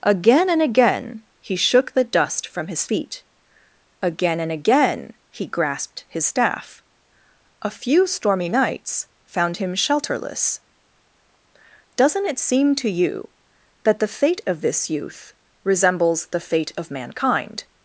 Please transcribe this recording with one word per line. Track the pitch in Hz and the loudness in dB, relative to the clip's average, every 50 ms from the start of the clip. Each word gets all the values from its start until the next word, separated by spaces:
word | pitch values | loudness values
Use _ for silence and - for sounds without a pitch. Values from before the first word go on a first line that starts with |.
| - | 2
Again | 208 202 180 170 220 247 302 370 381 | 2 0 4 6 6 6 6 4 4
and | 339 320 320 | 2 2 2
again | 262 220 254 247 202 139 101 90 - - 220 _ _ _ _ | 4 4 4 4 4 2 0 -6 -10 -12 -14 _ _ _ _
he | _ - 190 | _ -6 -4
shook | 170 - - - 247 269 - | -2 0 4 4 2 2 2
the | _ 262 254 | _ -2 -2
dust | 220 - 170 147 127 - - - | 2 2 0 0 0 -2 -8 -8
from | - - 175 156 170 | -8 -8 -8 -6 -6
his | 175 - - | -6 -6 -4
feet; | - 220 165 - - - - _ _ _ _ _ _ _ _ _ _ _ _ _ _ _ _ | -2 -2 -4 -4 -6 -12 -16 _ _ _ _ _ _ _ _ _ _ _ _ _ _ _ _
again | - 180 160 - 180 170 165 165 | -4 -4 -2 0 0 0 0 -2
and | 165 165 | -2 -4
again | 160 156 151 214 247 294 285 190 127 85 69 - - _ _ _ | -4 -2 2 4 4 4 4 2 0 -4 -8 -14 -18 _ _ _
he | _ - 196 | _ -8 -8
grasped | - - - - 147 139 135 - - _ - - | -6 -2 -2 -2 -2 -2 -6 -10 -12 _ -20 -20
his | _ - 170 147 | _ -6 -6 -4
staff. | - - 254 240 185 - - - - - - _ _ _ _ _ _ _ _ _ _ _ _ _ _ _ _ - | -2 0 0 0 0 0 -4 -12 -18 -20 -20 _ _ _ _ _ _ _ _ _ _ _ _ _ _ _ _ -8
a | 208 | -8
few | - - - 240 277 349 381 | -8 -6 -2 2 4 4 4
stormy | 359 - - - 208 196 185 175 | 2 -2 -2 0 0 0 2 0
nights | 170 190 254 247 165 - - _ - - - - _ _ _ _ | 0 0 0 0 0 -2 -6 _ -10 -8 -8 -10 _ _ _ _
found | _ - 190 175 170 170 | _ -2 0 0 0 0
him | - 196 185 180 | -4 -4 -4 -2
shelterless. | 190 - - 285 294 - - 135 - - - - - - - - - _ _ _ _ _ _ _ _ _ _ _ _ _ _ _ _ _ _ _ _ _ - - - _ _ _ | -2 0 0 0 0 0 -2 -4 -4 -4 -8 -6 -4 -4 -4 -4 -8 _ _ _ _ _ _ _ _ _ _ _ _ _ _ _ _ _ _ _ _ _ -20 -20 -20 _ _ _
Doesn't | - 254 302 - 392 403 | 2 2 2 2 0 -2
it | 381 262 | -2 -4
seem | - - - 254 262 285 285 277 | -4 -2 0 2 4 4 4 2
to | 277 - 214 | 2 0 -2
you | 180 170 180 - - - - _ _ _ _ _ _ _ _ _ _ _ | 0 2 0 0 0 -6 -10 _ _ _ _ _ _ _ _ _ _ _
that | _ 220 208 | _ 2 2
the | 214 226 208 - | 2 0 -4 0
fate | - 285 320 359 - _ | 0 0 0 0 0 _
of | - 180 156 | -4 -4 -2
this | 165 156 160 - - - | -2 -2 -2 -2 -4 -4
youth | 156 143 - - - - - - _ _ _ _ _ _ _ | -4 -6 -6 -8 -12 -16 -20 -20 _ _ _ _ _ _ _
resembles | 185 196 175 196 185 185 170 170 165 170 156 - | 0 2 4 4 2 4 4 2 2 2 0 -4
the | _ - 170 | _ -6 -6
fate | - - 170 160 156 - - | -4 -2 -2 -2 -2 -2 -6
of | - 160 - | -10 -8 -8
mankind?" | 143 135 123 127 - - - 269 202 139 - - - - - _ _ _ | -8 -10 -10 -10 -8 -2 0 0 0 0 -2 -6 -14 -16 -16 _ _ _